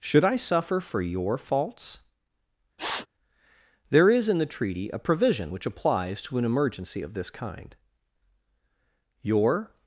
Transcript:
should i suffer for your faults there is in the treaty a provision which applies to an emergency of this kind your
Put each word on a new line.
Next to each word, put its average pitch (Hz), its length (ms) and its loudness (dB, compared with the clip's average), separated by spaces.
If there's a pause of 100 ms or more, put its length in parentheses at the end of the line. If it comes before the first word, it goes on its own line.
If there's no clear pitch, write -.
should 151 220 4
i 233 100 2
suffer 180 440 0
for 180 200 -4
your 92 380 -2
faults - 600 -4 (1900)
there 175 220 8
is 233 180 4
in 180 80 2
the 160 80 2
treaty 98 440 -4
a - 100 -8
provision 156 540 0
which 92 140 -8
applies 101 580 -2
to 127 140 -6
an 120 60 0
emergency 117 580 -2
of 80 140 -10
this 92 160 -6
kind - 440 -12 (1500)
your 113 520 2 (140)